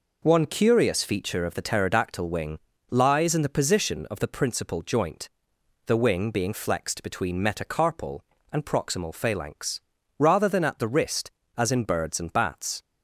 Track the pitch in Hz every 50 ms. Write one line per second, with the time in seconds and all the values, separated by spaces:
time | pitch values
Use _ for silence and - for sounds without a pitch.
0 | _ _ _ _ _ 151 165 170 160 - - - 208 226 240 226 151 101 80 -
1 | - - 104 98 - - - 90 87 85 - - - - 117 104 95 92 85 113
2 | 120 - - - 87 85 85 85 78 76 78 - _ _ _ _ _ _ 120 123
3 | 127 135 139 151 165 170 165 165 147 135 _ 151 139 139 202 208 - - 85 76
4 | 78 - 107 - - - - - 151 123 - - - - 95 85 - - - 117
5 | 95 80 - _ - - _ _ _ _ _ _ _ _ _ _ _ - 117 113
6 | 123 117 92 87 101 113 107 101 90 95 107 - - - 98 85 _ - - -
7 | - 90 - - 98 90 90 90 98 107 101 - 98 _ - - 160 165 - -
8 | - 71 71 - _ _ _ _ _ _ - 143 - - - 123 - - - 95
9 | 85 80 - - - 117 104 90 73 73 - _ - - - - _ _ _ _
10 | _ _ _ _ 139 156 180 202 208 196 196 190 165 143 - _ 123 110 120 156
11 | - - - - - - _ _ _ _ _ - 120 127 135 123 110 - 87 82
12 | 80 78 - - 87 82 _ 117 113 82 - _ - - - - _ _ _ _